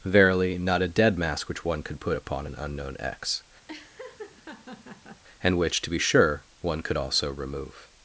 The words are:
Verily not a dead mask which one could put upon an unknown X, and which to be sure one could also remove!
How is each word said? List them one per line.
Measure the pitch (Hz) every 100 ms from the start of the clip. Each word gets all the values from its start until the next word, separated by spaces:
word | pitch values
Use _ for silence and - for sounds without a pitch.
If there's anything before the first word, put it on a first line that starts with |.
Verily | 95 98 95 92 92 90
not | 92 90
a | 90
dead | - 110 87
mask | 82 73 -
which | -
one | 85 78
could | - 73
put | -
upon | 78 - 69
an | 73 65
unknown | 76 69 69 65
X, | 65 - - - - - - 302 - - - - 427 - - 262 - 233 - - - - - -
and | 90 87
which | 80 -
to | -
be | 85
sure | - 113 82 73 - _
one | 85 80
could | - 73
also | 69 - 73
remove! | 69 69 69 69 - - _